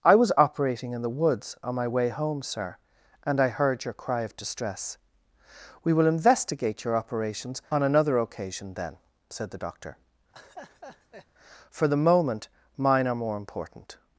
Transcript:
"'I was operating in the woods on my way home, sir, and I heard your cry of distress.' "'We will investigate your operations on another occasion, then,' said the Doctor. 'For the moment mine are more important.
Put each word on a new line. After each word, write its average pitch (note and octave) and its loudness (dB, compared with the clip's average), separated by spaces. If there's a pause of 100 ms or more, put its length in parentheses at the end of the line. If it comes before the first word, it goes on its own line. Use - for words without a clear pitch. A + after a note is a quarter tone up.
"'I F3+ 10
was A3 6
operating C3 2
in A#2+ -4
the A#2+ -4
woods C#3+ 0
on B2+ -4
my B2 -2
way A#2+ 0
home, D3+ -6
sir, G2 -8 (460)
and C#3 0
I C3 4
heard C3 -2
your A#2+ -6
cry A#2+ -4
of G#2+ -10
distress.' - -8 (880)
"'We E3 2
will D#3+ 4
investigate D#3 0
your A#2 -2
operations A2 -4 (100)
on D3 0
another C#3+ 2
occasion, G2 -6
then,' F2 -8 (320)
said G#2 -10
the F#2 -12
Doctor. E2 -12 (1700)
'For - 0
the C#3+ 2
moment D3+ 2 (260)
mine C3 4
are B2 0
more A2+ -4
important. - -12 (200)